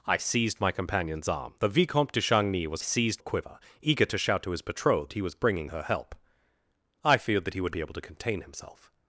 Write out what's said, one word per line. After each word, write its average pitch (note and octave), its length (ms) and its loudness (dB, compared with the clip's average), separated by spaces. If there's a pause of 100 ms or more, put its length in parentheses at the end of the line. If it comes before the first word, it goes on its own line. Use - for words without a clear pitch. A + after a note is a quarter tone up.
I F#2 120 2
seized A2+ 420 0
my F#2+ 120 4
companion's E2+ 560 -2
arm: D2+ 320 -2
the G#2+ 80 2
Vicomte D3 440 2
de A2+ 100 0
Chagny G2 460 4
was D#2 140 -6
seized A2+ 420 -2
a - 40 -20
quiver, - 380 -6 (220)
eager D3+ 240 4
to G2+ 140 0
shout G2+ 240 0
to F#2+ 80 -6
his F2 120 -4
betrothed E2+ 500 0
he G#2 80 -4
was F2+ 140 -4
bringing F#2 340 0
her D#2+ 140 -8
help. - 320 -4 (880)
I D3 140 6
feared G2+ 280 0
that F#2+ 100 -6
he F#2+ 60 -4
would E2+ 140 -2
be E2 80 -4
able D2+ 140 -6
to D#2+ 80 -8
contain F#2+ 400 -6
himself. - 500 -18 (160)